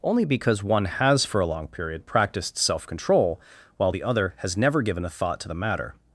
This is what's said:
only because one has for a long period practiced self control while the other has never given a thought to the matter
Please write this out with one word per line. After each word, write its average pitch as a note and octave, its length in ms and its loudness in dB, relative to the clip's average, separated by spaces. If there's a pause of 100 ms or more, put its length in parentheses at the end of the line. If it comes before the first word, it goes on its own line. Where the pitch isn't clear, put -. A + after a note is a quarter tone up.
only A3+ 220 2
because A#2+ 380 0
one G2+ 220 2
has C3+ 400 2
for - 140 -2
a F#2 60 2
long D#2+ 220 -6
period D#2+ 380 -8
practiced - 520 0
self - 300 -2
control F#2 520 2 (380)
while F#2 160 2
the F2 120 -6
other G#2 340 0
has F#2 200 -4
never C#3+ 240 2
given F2+ 240 -2
a E2+ 40 -6
thought - 320 -4
to - 80 -12
the E2 60 -8
matter F#2 420 -4 (200)